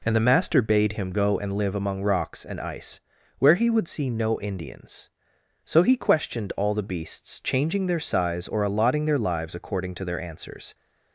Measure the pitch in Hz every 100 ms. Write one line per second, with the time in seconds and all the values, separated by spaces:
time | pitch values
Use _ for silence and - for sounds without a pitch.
0 | 117 110 117 143 185 147 110 107 107 107
1 | 92 95 101 104 101 101 101 98 98 98
2 | 101 92 82 - - 95 82 71 - -
3 | _ _ _ _ 135 180 233 226 170 -
4 | 135 113 110 110 101 95 71 50 - -
5 | - _ _ _ _ _ - 160 185 254
6 | - 160 - 120 101 - 104 104 101 87
7 | 80 - - - - 131 151 196 185 170
8 | - 98 87 87 - 107 101 104 117 151
9 | 151 143 98 82 82 85 - 95 90 90
10 | 90 85 85 78 - - - - _ _
11 | _